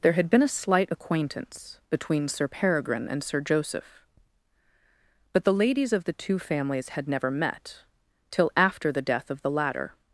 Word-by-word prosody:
There 165 - +6
had 175 -1 +1
been 235 - +8
a 290 - +5
slight 190 -8 +2
acquaintance 160 -3 -5
between 150 -2 0
Sir 145 0 -1
Peregrine 145 - 0
and 140 +1 -4
Sir 145 - -2
Joseph; 155 +1 -2 1.3
but 185 - +3
the 195 - +5
ladies 250 +5 +2
of 195 -5 +1
the 170 - -2
two 190 +3 -2
families 140 -6 -3
had 145 -1 -6
never 135 -2 -1
met 150 +4 -4 0.5
till - - +3
after 180 -5 +4
the 140 - -1
death 130 0 -2
of 140 0 -7
the 135 - -1
latter. 145 - -2
155 Hz, 170 wpm, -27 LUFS, 140-185 Hz, 1.3 s, been